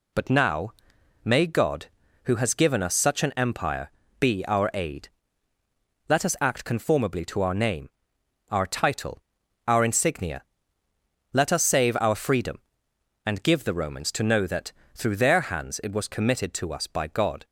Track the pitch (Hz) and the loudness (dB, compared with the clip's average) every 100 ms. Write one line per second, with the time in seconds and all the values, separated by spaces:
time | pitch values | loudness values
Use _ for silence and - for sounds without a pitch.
0 | _ - - 135 123 78 104 _ _ _ | _ -6 2 2 2 -2 -6 _ _ _
1 | _ _ 107 127 175 160 92 73 - _ | _ _ 2 2 2 2 0 -2 -10 _
2 | _ _ - 117 123 - 160 120 90 - | _ _ -2 0 0 2 2 2 0 2
3 | 143 - 147 123 123 107 82 67 69 _ | 0 0 -2 0 -2 -2 -4 -4 -8 _
4 | _ _ 131 98 92 101 101 98 82 71 | _ _ 0 0 0 0 2 -2 -6 -8
5 | - _ _ _ _ _ _ _ _ _ | -16 _ _ _ _ _ _ _ _ _
6 | - 160 175 - 135 - - 117 - 151 | 0 0 2 0 -2 -2 -4 -4 2 2
7 | 104 90 82 104 92 95 113 80 67 _ | 2 -4 -4 -2 0 2 0 -2 -10 _
8 | _ _ _ _ _ 104 95 - 156 131 | _ _ _ _ _ -2 0 0 0 0
9 | 69 - _ _ _ _ - 117 113 - | -10 -12 _ _ _ _ 2 4 4 2
10 | 165 - 85 69 _ _ _ _ _ _ | 0 -2 -6 -6 _ _ _ _ _ _
11 | _ _ _ 127 143 170 - 143 123 113 | _ _ _ 0 2 2 2 4 2 2
12 | 110 107 - 135 87 69 _ _ _ _ | 0 0 0 0 0 -8 _ _ _ _
13 | _ _ - 101 - 165 113 87 76 67 | _ _ -6 0 2 2 0 -2 -4 -4
14 | 76 - 110 113 92 87 - _ _ - | -8 -2 2 2 2 -4 -6 _ _ -4
15 | 113 101 123 180 147 82 65 - 101 104 | -4 2 2 2 0 -6 -6 -8 -6 -6
16 | - - 110 127 92 - 87 71 - 85 | -6 -2 0 0 -4 -6 -8 -8 -6 -6
17 | 78 - 98 71 - | -4 0 -2 -2 -14